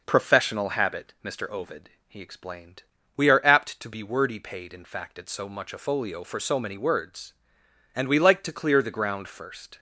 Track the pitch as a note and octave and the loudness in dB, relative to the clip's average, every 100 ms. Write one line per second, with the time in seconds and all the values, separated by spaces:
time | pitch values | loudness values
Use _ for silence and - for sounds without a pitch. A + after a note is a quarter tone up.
0 | - C3+ - C3 - G#2+ G2+ A#2 G2 E2+ | 4 2 6 4 4 -4 -2 0 0 0
1 | - _ G2+ - G2 G2+ E2+ D#2 - _ | -12 _ -12 -8 -8 -8 -10 -14 -18 _
2 | _ G#2 F2+ - F#2 F2+ E2+ - _ _ | _ -16 -14 -12 -12 -12 -14 -20 _ _
3 | _ - C#3+ C3+ D3 C#3+ - - A#2 A2 | _ 2 6 6 8 6 4 -12 -12 -10
4 | G#2 B2+ C3+ A2 - F#2+ F2 F2+ F2 G2 | -4 0 0 -2 -10 -12 -12 -16 -12 -10
5 | - - F2+ - G2+ G2 F#2+ - - C#3+ | -10 -14 -12 -10 -8 -8 -10 -8 -2 -2
6 | A2 E2+ F2+ A2+ - C#3 A2 G2 C3+ B2+ | -2 -8 -8 -6 -2 -2 -2 -4 -2 -2
7 | E2 - - _ _ _ _ _ _ B2 | -4 -16 -18 _ _ _ _ _ _ -6
8 | C3 D3 F3+ G3 - - D#3+ C#3 A2+ G#2+ | 2 6 6 6 -2 -4 2 4 2 -2
9 | G#2 G2+ F#2+ - E2+ - - - | -2 -2 -8 -14 -16 -16 -20 -20